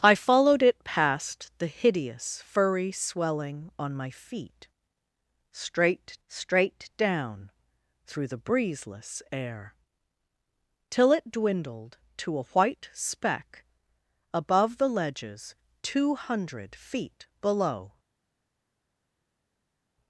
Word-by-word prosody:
I 210 0 +11
followed 270 +5 +6
it 245 -1 +6
past 150 -3 0
the 170 - -2
hideous 150 - 0
furry 190 -2 +1
swelling 155 -2 -4
on 145 -1 -5
my 130 -1 -7
feet, - - -13 0.8
straight 175 +1 0
straight 185 +1 0
down 130 - -1 0.6
through 145 -2 -5
the 130 - -8
breezeless 140 - -3
air, 115 -6 -8 1.2
till 250 +3 +6
it 300 -7 +2
dwindled 165 - -3 0.2
to 160 -5 -4
a 130 - -4
white 190 - +2
speck - - -4 0.7
above 190 +8 +2
the 275 - +3
ledges 135 - -5 0.3
two 285 +1 +1
hundred 175 - -6
feet - - -8 0.2
below. 165 - -1
170 Hz, 95 wpm, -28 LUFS, 130-210 Hz, 1.2 s, I